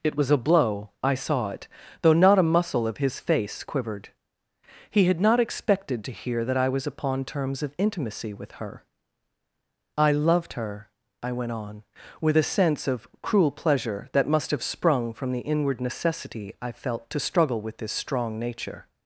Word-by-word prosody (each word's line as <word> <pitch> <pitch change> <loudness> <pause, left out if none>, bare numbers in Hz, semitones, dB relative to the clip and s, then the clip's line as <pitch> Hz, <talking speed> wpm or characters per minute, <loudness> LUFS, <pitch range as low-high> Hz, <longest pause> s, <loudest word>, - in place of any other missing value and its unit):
It 155 -1 0
was 145 -1 +1
a 145 - +7
blow; 120 -8 +2
I 135 +1 +3
saw 130 -5 -1
it, - - -11 0.3
though 160 - +7
not 190 +4 +8
a 170 -3 +4
muscle 165 -9 +2
of 110 - -4
his 135 -2 -1
face 145 - -1
quivered. 110 -8 -5 0.8
He 205 -3 +5
had 180 -2 +2
not 220 +5 +5
expected 195 - -1
to 130 - -6
hear 120 -1 -3
that 130 +1 0
I 130 0 +3
was 135 +1 -2
upon 135 -1 -3
terms 135 -1 -4
of 145 -1 -5
intimacy 145 - -2
with 100 - -12
her. - - -10 1.1
"I 150 -1 +5
loved 165 +3 +2
her," 105 -3 -7 0.3
I 125 +1 -4
went 120 -1 -3
on, 105 -2 -8 0.4
with 155 -1 +3
a 155 - +4
sense 165 -8 +2
of 125 -4 -2
cruel 185 -9 +3
pleasure 120 -11 -1
that 140 -2 +4
must 155 +2 +1
have 145 -5 -1
sprung 125 -9 +1
from 125 +2 -4
the 125 - -2
inward 145 -4 -1
necessity 125 -6 -4
I 125 0 -4
felt 115 -1 -6
to 150 - -3
struggle 145 - +2
with 110 +1 -9
this 110 -1 -5
strong 115 -2 -2
nature. 120 0 -6
135 Hz, 185 wpm, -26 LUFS, 115-155 Hz, 1.1 s, not